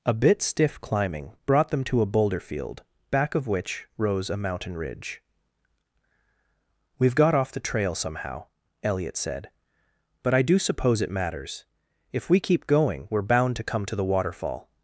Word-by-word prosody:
A 120 - +2
bit 130 - +5
stiff 155 -1 +1
climbing 90 -9 -3
brought 145 +3 +4
them 140 -3 -1
to 125 -2 +2
a 110 - +2
boulder 100 -3 +2
field - - -9 0.3
back 140 +3 +1
of 145 -6 0
which 95 -4 -3
rose 100 -3 -1
a 100 - -3
mountain 90 -2 -5
ridge. 80 -1 -8 1.8
"We've 130 -1 +4
got 155 +2 +6
off 135 -1 +2
the - - -6
trail 100 -6 -1
somehow," - - -6 0.3
Elliot 95 -5 -2
said. - - -4 0.7
"But 125 - +1
I 130 - +7
do 170 +8 +5
suppose 125 - +1
it - - -2
matters. 90 -4 -5 0.5
If - - -5
we 180 +3 +7
keep 180 -3 +1
going 145 -6 +2
we're 105 -1 0
bound 120 +3 +3
to 115 - -6
come 110 -3 -3
to 110 - -4
the 100 -2 -1
waterfall." 95 -2 -2
110 Hz, 170 wpm, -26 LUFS, 95-135 Hz, 1.8 s, I